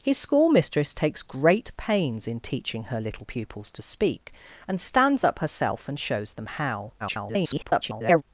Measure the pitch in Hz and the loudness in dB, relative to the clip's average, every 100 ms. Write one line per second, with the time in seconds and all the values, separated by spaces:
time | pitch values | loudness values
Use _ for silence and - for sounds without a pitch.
0 | - 277 - 285 330 285 - 147 147 - | 2 0 4 4 6 6 4 0 -2 0
1 | 156 - - 135 156 202 - - - 208 | -2 -2 -8 2 4 4 -2 -8 -2 0
2 | 151 110 113 117 - 131 - 113 - 117 | 0 -2 -4 -4 -4 -4 -4 -8 -6 -4
3 | 110 - 107 123 107 104 104 - - - | -4 -8 -8 -8 -8 -8 -8 -2 0 2
4 | 196 110 - - - - - 190 - 262 | 0 -2 -12 -20 -20 -18 -6 2 4 6
5 | 277 277 165 - 156 - 117 110 - 143 | 4 4 2 2 0 2 0 -2 -6 -8
6 | - 113 104 - 110 - 143 104 104 _ | -4 -4 -4 -8 -10 -6 -4 -4 -10 _
7 | 104 107 104 208 165 143 - 160 - 110 | -8 -6 -4 -2 -2 -4 -2 -2 -2 -4
8 | 113 165 - | 2 2 2